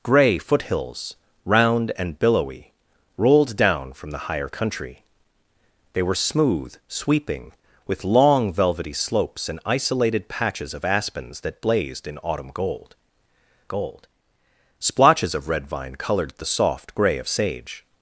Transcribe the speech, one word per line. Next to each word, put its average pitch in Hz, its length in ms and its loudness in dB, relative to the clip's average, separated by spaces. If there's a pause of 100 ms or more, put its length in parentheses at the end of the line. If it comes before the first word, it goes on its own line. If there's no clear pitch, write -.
Gray 123 360 4
foothills, 78 720 -4 (320)
round 113 500 4
and 87 220 -4
billowy, 82 560 0 (440)
rolled 131 380 4
down 80 380 2
from - 160 -14
the 73 160 -8
higher 71 240 -4
country. 80 540 -6 (880)
They 95 80 0
were 92 140 0
smooth, 92 600 0 (120)
sweeping, 78 680 -4 (320)
with - 180 -4
long 123 480 6
velvety 85 420 0
slopes - 540 -2
and 80 160 -8
isolated 117 640 0
patches - 460 -4
of 73 100 -8
aspens 87 580 -4
that - 200 -8
blazed 90 460 -2
in 76 120 -10
autumn 73 320 -6
gold 90 440 -6 (720)
gold. - 420 -8 (720)
Splotches 135 540 4
of 71 140 -6
red 78 180 -2
vine 67 300 -10
colored 92 400 -2
the - 100 -10
soft - 480 -2
gray 92 240 0
of 64 100 -8
sage. - 580 -6 (160)